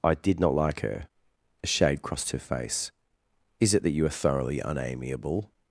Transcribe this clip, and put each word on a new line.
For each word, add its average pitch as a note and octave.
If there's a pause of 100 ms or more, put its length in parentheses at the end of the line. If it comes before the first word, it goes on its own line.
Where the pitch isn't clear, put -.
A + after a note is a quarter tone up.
I E2
did F#2
not D#2
like D2+
her. - (560)
A -
shade C#2+
crossed -
her C2
face. - (680)
"Is G#2+
it -
that E2+
you D#2
are D2+
thoroughly C2+
unamiable?" C2 (200)